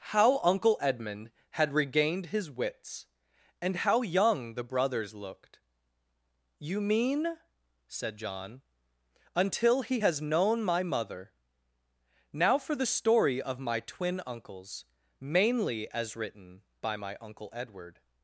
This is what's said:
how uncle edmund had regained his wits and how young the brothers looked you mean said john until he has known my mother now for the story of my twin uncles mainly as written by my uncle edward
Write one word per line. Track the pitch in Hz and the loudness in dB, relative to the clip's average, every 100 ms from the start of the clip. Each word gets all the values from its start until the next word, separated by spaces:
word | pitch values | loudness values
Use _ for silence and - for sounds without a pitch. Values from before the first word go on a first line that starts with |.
how | - 214 226 277 | 0 6 6 6
uncle | 175 190 226 214 | 4 4 4 4
edmund | 143 120 110 104 113 _ _ | 0 0 -6 -8 -12 _ _
had | - 151 | 0 2
regained | 143 143 143 151 185 170 | 2 2 2 2 -2 -4
his | 208 165 | -4 -4
wits | 123 110 - - - - _ _ _ _ _ | -4 -4 -4 -16 -16 -16 _ _ _ _ _
and | 180 180 | -4 0
how | 208 233 | 2 2
young | 226 170 220 165 117 | 2 4 4 2 -4
the | 113 | -8
brothers | 120 127 135 123 104 | -2 0 2 0 -4
looked | 107 98 95 _ - _ _ _ _ _ _ _ _ _ _ | -8 -10 -10 _ -20 _ _ _ _ _ _ _ _ _ _
you | 147 196 | -6 -2
mean | 202 214 247 285 339 330 _ _ _ _ _ | 2 2 2 0 -2 -6 _ _ _ _ _
said | - 117 107 | -6 -6 -4
john | 107 95 98 127 _ _ _ _ _ _ _ | -6 -6 -10 -12 _ _ _ _ _ _ _
until | 170 196 - 233 262 | 0 0 2 2 2
he | 233 254 | 0 2
has | 196 147 | 2 0
known | 151 156 202 233 | 0 2 2 2
my | 208 175 | 0 0
mother | 185 131 104 92 98 _ _ _ _ _ _ _ _ _ _ | 0 -2 -2 -8 -12 _ _ _ _ _ _ _ _ _ _
now | 147 180 277 | 2 4 4
for | - | 0
the | 262 | -2
story | 262 - 226 233 156 127 | 0 0 4 4 4 0
of | 131 127 | -4 -4
my | 127 117 | -2 -2
twin | - - 180 180 | -4 -4 -4 -4
uncles | 127 117 - 95 95 - - _ _ _ | -6 -10 -10 -14 -12 -16 -16 _ _ _
mainly | 135 170 214 247 170 113 107 | -2 2 2 2 0 -2 -4
as | 117 113 | -4 -6
written | 113 110 107 90 92 _ _ | -6 -8 -8 -18 -20 _ _
by | 113 | -4
my | 104 101 101 | -4 -6 -10
uncle | 110 - 107 | -12 -12 -12
edward | 120 123 98 87 90 _ _ | -10 -10 -10 -14 -18 _ _